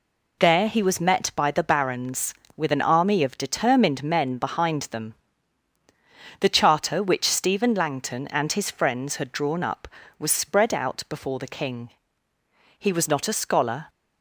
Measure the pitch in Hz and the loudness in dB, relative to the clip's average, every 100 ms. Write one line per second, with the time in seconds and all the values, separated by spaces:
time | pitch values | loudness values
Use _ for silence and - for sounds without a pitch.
0 | _ _ _ _ 180 165 214 220 185 185 | _ _ _ _ 4 4 2 0 0 2
1 | 170 190 - - 147 143 151 151 131 123 | 0 0 -2 -2 0 0 0 0 0 -4
2 | 127 131 - - _ - 151 143 131 165 | -6 -6 -8 -10 _ -6 -2 0 4 4
3 | 190 208 135 - 139 - 226 262 190 131 | 4 2 0 -2 -8 -2 4 6 4 2
4 | 147 165 131 127 135 - 170 151 - 113 | 0 0 0 -4 -4 0 0 -2 -4 -10
5 | 110 110 _ _ _ _ _ _ _ _ | -10 -14 _ _ _ _ _ _ _ _
6 | _ - - - 196 - 196 151 - 160 | _ -20 -20 -2 2 6 6 4 2 -2
7 | 202 - - - 185 196 240 208 160 135 | 0 0 0 0 0 0 0 0 -2 -4
8 | - 123 143 147 151 - - - 156 123 | -8 -8 -4 -2 -2 -2 -4 -2 -2 0
9 | 143 - 135 - 147 170 123 - - - | -6 -6 -6 -4 -4 -2 -4 -6 -12 -20
10 | - _ 156 - - 202 233 165 127 - | -20 _ -4 -2 2 2 2 0 -4 -6
11 | - 151 139 131 131 - 139 120 120 _ | -10 -8 -6 -6 -8 -6 -6 -6 -12 _
12 | _ _ _ _ _ _ _ _ 202 170 | _ _ _ _ _ _ _ _ -2 0
13 | 151 143 - - - 170 120 127 160 _ | 0 0 0 -4 0 0 0 -4 -10 _
14 | _ _ | _ _